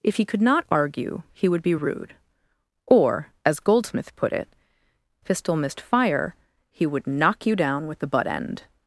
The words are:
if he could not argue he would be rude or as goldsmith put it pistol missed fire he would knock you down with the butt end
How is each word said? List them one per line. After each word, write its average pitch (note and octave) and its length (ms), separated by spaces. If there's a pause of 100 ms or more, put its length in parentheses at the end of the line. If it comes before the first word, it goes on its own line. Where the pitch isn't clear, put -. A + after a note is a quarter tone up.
if - 140
he G#3+ 80
could G3+ 160
not C4+ 300
argue D3 520 (100)
he - 140
would F3 140
be E3+ 140
rude - 420 (680)
or D3+ 460 (140)
as D3+ 140
goldsmith - 560
put - 160
it - 160 (720)
pistol - 360
missed C#3+ 240
fire F3 560 (340)
he - 160
would C#3+ 220
knock D3+ 380
you A3 100
down D3 320
with D3+ 120
the - 80
butt C3+ 200
end - 360 (240)